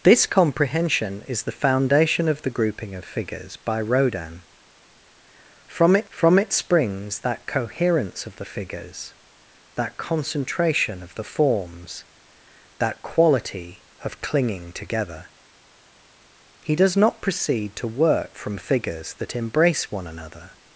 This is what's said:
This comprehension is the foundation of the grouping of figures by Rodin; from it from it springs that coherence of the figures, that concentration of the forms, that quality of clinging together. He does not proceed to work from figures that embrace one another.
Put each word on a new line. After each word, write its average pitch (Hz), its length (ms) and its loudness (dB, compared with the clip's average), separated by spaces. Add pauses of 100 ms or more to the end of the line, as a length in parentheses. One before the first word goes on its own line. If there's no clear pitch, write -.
This 220 220 8
comprehension 147 1000 0
is 123 160 -4
the - 80 -4
foundation 139 760 2
of 151 140 0
the - 80 -2
grouping 107 460 -2
of 90 100 -10
figures 87 500 -8
by 110 240 -4
Rodin; 107 640 0 (1300)
from 175 280 4
it 202 140 -2
from 170 280 4
it 214 140 0
springs 104 680 0
that - 280 -4
coherence 135 760 0
of 101 100 -12
the 101 100 -10
figures, 90 680 -10 (600)
that 117 200 -2
concentration 147 1040 -2
of 90 140 -14
the 110 80 -6
forms, 90 800 -2 (760)
that 113 220 -2
quality 110 840 0 (180)
of - 160 -6
clinging 101 540 -2
together. 87 560 -6 (1300)
He 151 140 0
does 185 220 4
not 214 240 4
proceed 110 560 -2
to 117 100 -4
work 120 480 2
from 104 220 -6
figures 92 640 -2
that - 180 -6
embrace 147 560 2
one 92 160 -4
another. 80 480 -14 (200)